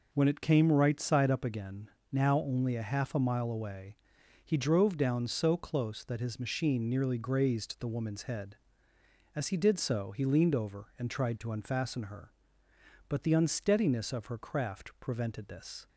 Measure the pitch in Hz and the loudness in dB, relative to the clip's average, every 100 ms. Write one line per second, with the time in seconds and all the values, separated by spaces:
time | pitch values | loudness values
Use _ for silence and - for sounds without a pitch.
0 | _ 143 139 143 - 156 160 147 143 147 | _ 2 2 2 6 6 8 6 4 2
1 | - 151 135 131 123 107 98 98 107 _ | 2 4 4 2 -2 -6 -10 -12 -14 _
2 | _ 135 139 143 151 127 127 117 104 139 | _ 2 4 2 2 0 0 -2 -2 -2
3 | 135 143 127 123 120 113 107 98 98 - | -2 0 0 0 -2 -4 -6 -8 -12 -18
4 | _ _ _ _ _ 156 135 165 208 160 | _ _ _ _ _ -2 4 4 4 2
5 | 131 123 120 - 160 170 - 143 113 104 | 0 0 -4 0 0 0 -2 -2 -2 -6
6 | - 117 120 113 123 - 160 127 113 127 | -10 -6 -6 -6 -6 -2 0 2 0 0
7 | 135 120 117 131 135 117 - - 120 117 | 0 -2 -2 2 2 0 -4 -8 -6 -4
8 | 110 101 - 113 101 98 _ _ _ _ | -6 -6 -8 -8 -8 -16 _ _ _ _
9 | _ _ _ 151 - 180 202 196 - 113 | _ _ _ -8 -4 2 2 2 0 -2
10 | 98 101 135 147 170 135 107 101 - - | -2 -2 2 4 4 2 -2 -8 -16 -8
11 | 120 - 123 117 117 110 - 127 131 127 | -6 -2 -2 -2 -6 -8 -4 -4 -2 -6
12 | 98 101 82 _ _ _ _ _ - - | -8 -12 -16 _ _ _ _ _ -20 -20
13 | _ 143 160 160 165 - - 208 196 120 | _ -4 2 2 2 0 2 2 2 0
14 | 107 123 - 117 - 147 113 95 - _ | -2 -8 -8 -12 -6 -4 -4 -8 -16 _
15 | - 117 117 107 101 87 - - - | -6 -4 -4 -6 -12 -14 -14 -18 -18